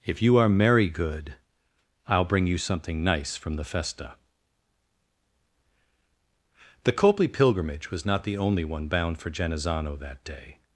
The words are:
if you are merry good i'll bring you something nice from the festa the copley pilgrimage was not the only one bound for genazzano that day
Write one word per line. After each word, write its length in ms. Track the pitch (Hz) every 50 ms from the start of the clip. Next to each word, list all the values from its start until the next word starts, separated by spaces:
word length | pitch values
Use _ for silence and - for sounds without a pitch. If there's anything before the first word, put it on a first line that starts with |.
| _
if 160 | - 82 -
you 160 | 110 120 123
are 120 | 120 113 107
merry 400 | 98 98 104 117 120 117 104 87
good 460 | 80 - 85 78 76 76 76 73 - _ _ _ _ _ _ _ _ _ _ _ _ _ _
i'll 180 | - 101 90 90
bring 220 | 87 101 95 92
you 100 | 90 90
something 460 | 87 - - 98 82 - - 82 80 82
nice 320 | 92 87 73 71 - -
from 200 | - - 82 78
the 80 | 78 76
festa 520 | - - 90 80 - - - 64 - - _ _ _ _ _ _ _ _ _ _ _ _ _ _ _ _ _ _ _ _ _ _ _ _ _ _ _ _ _ _ _ _ _ _ _ _ _ _ _ _ _ _ _ _ _ _ _ _ _ - - _ _ _
the 80 | 127
copley 360 | 123 - - 202 202 202 185
pilgrimage 640 | 143 - - 139 131 107 92 82 78 73 76 - -
was 140 | 98 85 -
not 180 | 101 98 95 -
the 140 | 107 101
only 280 | 98 98 101 101 90 80
one 220 | 78 80 76 78
bound 320 | 76 90 87 85 82 82 -
for 100 | - 85
genazzano 720 | 78 - 90 82 80 78 73 85 82 80 78 76 73 71
that 240 | 71 69 67 - _
day 380 | - - - - - - _ _ _ _